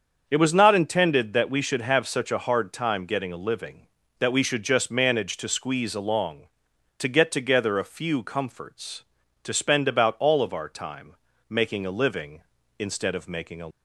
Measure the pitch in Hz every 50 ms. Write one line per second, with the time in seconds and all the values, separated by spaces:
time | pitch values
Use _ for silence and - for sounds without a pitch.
0 | _ _ _ _ _ _ 139 151 165 156 165 190 208 220 208 190 160 - - 175
1 | 180 170 147 131 117 107 101 120 113 - 131 143 135 - 143 120 110 123 135 131
2 | 110 - - 127 113 - 117 98 - 131 123 117 113 92 - - 123 117 107 95
3 | 92 85 107 98 95 90 87 85 92 113 117 92 - 76 71 - - _ _ _
4 | _ _ _ _ 123 123 123 135 131 - 127 117 98 - 131 123 - - 117 127
5 | 131 127 123 113 101 87 - - - 110 - - - 127 131 127 120 104 101 104
6 | 98 104 110 110 95 82 73 71 76 _ _ _ _ _ _ _ _ _ _ _
7 | - 131 123 156 165 160 - - 123 123 131 127 113 110 101 98 92 - - -
8 | 151 165 156 131 104 - - 135 135 120 - - 76 - _ - - - - -
9 | _ _ _ _ _ _ _ _ _ - 113 - - - 147 143 139 135 123 123
10 | 113 110 - _ 139 147 156 143 120 95 92 82 78 76 _ - - 78 73 71
11 | 78 73 78 _ _ _ _ _ _ _ 110 117 113 - 107 101 95 92 92 107
12 | 135 131 92 87 76 73 76 78 _ _ _ _ _ _ _ _ 104 101 - -
13 | - 95 90 90 - - 87 85 82 - 87 82 85 80 - _